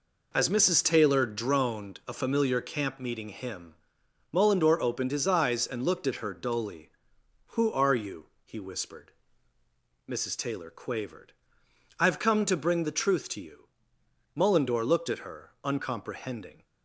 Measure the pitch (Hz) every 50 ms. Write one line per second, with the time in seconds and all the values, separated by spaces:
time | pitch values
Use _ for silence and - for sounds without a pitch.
0 | _ _ _ _ _ _ _ 135 123 135 185 214 - - 175 - - - 170 160
1 | 156 143 139 135 127 113 104 104 113 127 143 139 131 120 113 107 101 98 95 -
2 | _ - 120 - 135 131 139 143 143 131 127 123 123 - - 147 143 135 - -
3 | 127 123 120 110 107 107 101 - - 123 104 87 87 82 - _ _ _ _ _
4 | _ _ _ _ _ _ - 175 208 214 202 185 156 156 160 160 143 120 117 -
5 | 127 127 143 147 139 185 185 170 147 127 120 117 - - 135 120 127 165 185 180
6 | - 135 113 - - 104 92 87 85 123 120 120 113 101 90 80 78 _ _ _
7 | _ _ _ _ _ _ _ _ _ _ - 226 226 220 - 131 139 139 135 117
8 | 104 98 90 80 76 _ _ _ _ _ - 110 95 95 90 - - - 82 78
9 | - - _ _ _ _ _ _ _ _ _ _ _ _ _ _ _ _ _ _
10 | _ - 127 117 - - - - - 123 110 95 82 82 _ - - - 120 113
11 | 104 95 - - - - _ _ _ _ _ _ _ _ _ _ _ _ - -
12 | 165 185 151 - - 226 220 214 208 - 190 151 127 170 175 170 165 156 151 -
13 | - 196 190 151 - - - 107 90 78 73 - - _ _ _ _ _ _ _
14 | _ _ _ _ _ _ _ 143 175 208 196 160 135 120 120 117 113 127 165 175
15 | 170 - 113 - - 95 82 76 - - _ _ - 139 143 139 - - 123 104
16 | - - 92 - - 131 123 113 90 78 - - _ _ _ _